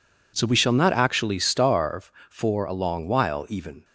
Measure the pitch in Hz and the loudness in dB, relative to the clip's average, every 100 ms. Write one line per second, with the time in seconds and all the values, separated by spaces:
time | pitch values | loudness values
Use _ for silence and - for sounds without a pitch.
0 | _ _ _ - 113 123 127 123 180 - | _ _ _ -4 0 2 4 4 4 4
1 | 123 - 110 95 - - 135 98 78 87 | 2 0 -4 -2 -2 2 2 2 0 -6
2 | - - - - 113 104 98 92 90 85 | -12 -20 -20 -4 -2 0 -4 -2 -2 -2
3 | 80 127 95 73 73 101 82 71 _ | -2 0 0 -2 -6 -8 -8 -16 _